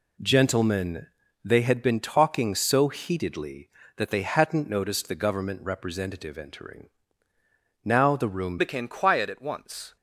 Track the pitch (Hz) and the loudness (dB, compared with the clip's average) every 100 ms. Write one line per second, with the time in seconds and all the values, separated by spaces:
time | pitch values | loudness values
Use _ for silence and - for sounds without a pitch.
0 | _ _ 101 131 131 117 113 101 90 82 | _ _ 4 4 6 4 2 2 -2 -6
1 | - _ _ _ 98 120 120 123 123 113 | -12 _ _ _ 2 4 4 2 2 0
2 | - - 151 - 113 95 - 139 143 - | 0 4 4 2 -2 -2 2 2 2 -2
3 | - 175 92 78 76 69 - _ - - | -6 -4 -4 -6 -10 -12 -20 _ -20 -8
4 | 107 104 92 - 160 160 143 104 98 98 | -2 -2 0 2 2 0 -2 -4 -2 -6
5 | - 85 104 98 98 95 95 92 92 87 | -6 -4 -2 -2 -6 -8 -8 -8 -8 -8
6 | 95 95 80 76 69 - - - - _ | -8 -8 -12 -12 -14 -16 -18 -18 -20 _
7 | _ _ _ _ _ _ _ _ 104 120 | _ _ _ _ _ _ _ _ 2 4
8 | 143 139 117 95 92 90 175 131 120 - | 4 2 -2 -2 -4 -2 -2 -4 -10 0
9 | 190 156 101 98 139 120 _ - - _ | 2 2 0 -6 -10 -10 _ -16 -16 _